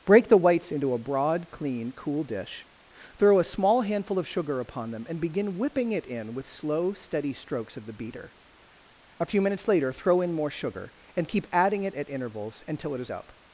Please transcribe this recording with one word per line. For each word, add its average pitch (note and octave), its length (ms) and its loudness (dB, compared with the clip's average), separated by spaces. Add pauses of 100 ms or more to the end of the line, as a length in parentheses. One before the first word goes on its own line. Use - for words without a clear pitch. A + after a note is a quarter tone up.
Break G#3+ 260 8
the A3 80 10
whites F3 340 4
into C#3+ 220 0
a B2 40 0
broad, C#3 540 -2
clean, B2 400 -6
cool D3 320 -4
dish. G#2+ 420 -8 (520)
Throw G3+ 220 8
a E3+ 40 4
small G#3+ 380 2
handful G3+ 360 -2
of E3 100 -2
sugar D3 320 -2
upon A2+ 320 -8
them, A2+ 160 -10
and E3 120 -6
begin F3 380 -2
whipping A#3+ 340 -2
it G3 160 -4
in A2+ 260 -6
with C3 160 -8
slow, D#3+ 440 -2
steady D3 400 -4
strokes A#2+ 440 -8
of A2+ 80 -12
the A2+ 80 -12
beater. A2 400 -12 (840)
A E3+ 60 2
few G3+ 160 2
minutes G3 260 0
later, C#3+ 260 4
throw F3+ 280 2
in F3 120 -2
more D3+ 160 -2
sugar, G2 440 -8 (220)
and E3+ 120 -2
keep - 240 -2
adding G3 320 2
it F#3+ 120 -6
at C#3+ 140 -6
intervals A2 580 -8
until D3+ 280 -4
it B2 60 -6
is A#2+ 100 -8
up. - 220 -10 (220)